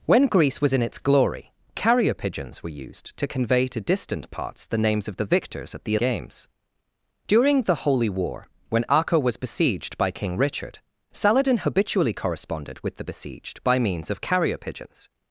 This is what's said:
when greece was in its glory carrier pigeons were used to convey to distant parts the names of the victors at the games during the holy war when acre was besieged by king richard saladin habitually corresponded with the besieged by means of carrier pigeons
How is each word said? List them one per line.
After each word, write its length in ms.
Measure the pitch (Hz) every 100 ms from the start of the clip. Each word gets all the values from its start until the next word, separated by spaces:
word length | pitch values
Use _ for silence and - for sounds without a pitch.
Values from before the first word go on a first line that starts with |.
| -
when 180 | 214
greece 340 | 277 190 147 -
was 140 | 139
in 80 | 127
its 160 | 117 -
glory 540 | - 139 110 65 - _ _
carrier 400 | - 220 247 175
pigeons 480 | 98 101 - 65 -
were 240 | 85 71 62
used 280 | - - -
to 100 | 139
convey 400 | 131 117 127 127
to 120 | 117
distant 520 | 95 196 - 87 69
parts 340 | - 62 -
the 140 | - 110
names 280 | 110 107 104
of 100 | 95
the 120 | 101
victors 460 | - - 76 65
at 80 | -
the 120 | -
games 520 | 107 127 101 62 - - _ _ _ _ _ _ _ -
during 360 | 220 277 285
the 200 | - 165
holy 260 | 147 135 113
war 400 | 95 85 58 - _ _
when 160 | 113 -
acre 280 | 147 165 165
was 160 | 127
besieged 600 | - 120 - 156 92 - -
by 140 | 95
king 260 | - 95 90
richard 420 | 139 - - - _ _ _
saladin 460 | - 208 240 277 240
habitually 560 | 147 151 202 202 135
corresponded 720 | 98 95 85 - 80 71 67
with 140 | 95 -
the 80 |
besieged 580 | 76 - 76 65 - -
by 160 | 123 127
means 320 | 113 85 80
of 100 | 104
carrier 380 | - 185 151 80
pigeons 500 | - - - - - _ _